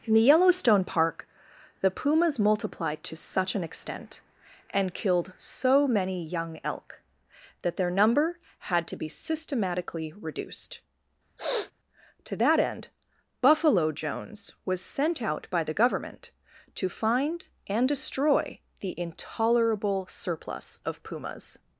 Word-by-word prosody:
In 220 -1 +2
the 220 - +7
Yellowstone 295 - +6
Park 165 -2 -1 0.5
the 190 - +3
pumas 305 - +2
multiplied 205 -7 0
to - - -4
such 185 +3 +1
an 195 - -2
extent 165 - -6 0.5
and 190 -2 0
killed 185 -2 0
so 270 +2 +2
many 185 -6 0
young 165 -1 -5
elk - - -7 0.6
that 175 - -1
their 180 -2 0
number 285 - +3 0.2
had 175 -3 -1
to - - -4
be 155 - -6
systematically 185 - 0
reduced. 160 -6 -5 1.4
To - - -5
that - - +4
end - - -1 0.5
"Buffalo" 265 - +5
Jones 155 +7 -5
was 185 -1 0
sent 300 - +1
out 220 - -3
by 175 -3 +1
the 155 0 -4
Government 240 +4 0 0.5
to 185 - 0
find 265 - -1 0.2
and 225 +6 +1
destroy 285 +1 +2 0.2
the 190 -3 -6
intolerable 205 +2 0
surplus 175 -3 -2
of - - -5
pumas. - - -4
205 Hz, 125 wpm, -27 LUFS, 175-265 Hz, 1.4 s, the